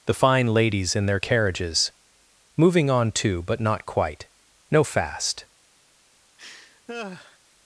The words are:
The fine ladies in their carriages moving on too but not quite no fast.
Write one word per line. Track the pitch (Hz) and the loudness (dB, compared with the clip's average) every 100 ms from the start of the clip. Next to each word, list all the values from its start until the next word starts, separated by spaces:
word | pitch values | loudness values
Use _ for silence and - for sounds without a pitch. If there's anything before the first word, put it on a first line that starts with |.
| - | -2
The | |
fine | 113 135 131 120 | 2 4 4 4
ladies | 110 113 101 90 | 2 2 0 -2
in | 107 101 | 0 0
their | 98 | -2
carriages | - 120 104 87 87 80 - _ _ _ _ _ _ | 0 2 2 -2 -4 -2 -4 _ _ _ _ _ _
moving | - 175 175 139 | 2 4 4 2
on | 123 113 | 2 0
too | - 113 90 | 0 -2 -2
but | 85 113 | -4 -2
not | 110 107 - | 0 -2 -4
quite | - 82 76 - _ _ _ _ | -2 -2 -6 -20 _ _ _ _
no | 151 | 2
fast. | - 107 78 - - - - _ _ _ _ _ _ _ _ _ - - - _ - 233 202 180 - _ _ _ | 2 0 -2 -6 -6 -8 -14 _ _ _ _ _ _ _ _ _ -20 -20 -20 _ -14 -12 -12 -14 -20 _ _ _